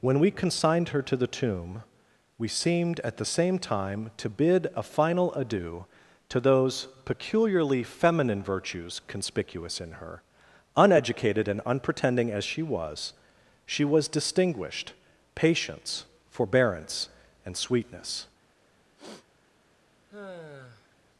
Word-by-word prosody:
When 130 +3 +3
we 185 +6 +6
consigned 170 -3 +2
her 145 -2 -1
to 135 - -1
the 125 -1 0
tomb, 100 -5 -5 0.6
we 115 - -2
seemed 170 +7 +1
at 115 -2 -6
the 110 - -4
same 175 - +2
time 105 - -4
to 120 - -6
bid 170 - +3
a - - -3
final 170 +3 +2
adieu 95 - -5 0.5
to 125 - +1
those 130 0 +3 0.2
peculiarly 175 - +1
feminine 145 -10 +2
virtues 90 -3 -6
conspicuous - - -5
in - - -13
her; - - -15 0.5
uneducated 105 0 +5
and 100 +2 -2
unpretending 125 -1 +1
as 100 -1 -3
she 155 - -3
was, 80 - -5 0.5
she 145 - 0
was 150 +1 +4
distinguished 160 +3 -1 0.4
patience, 160 0 0 0.2
forbearance, 120 -11 +1 0.3
and 90 0 -9
sweetness. 120 -3 -3
130 Hz, 110 wpm, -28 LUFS, 105-160 Hz, 0.6 s, we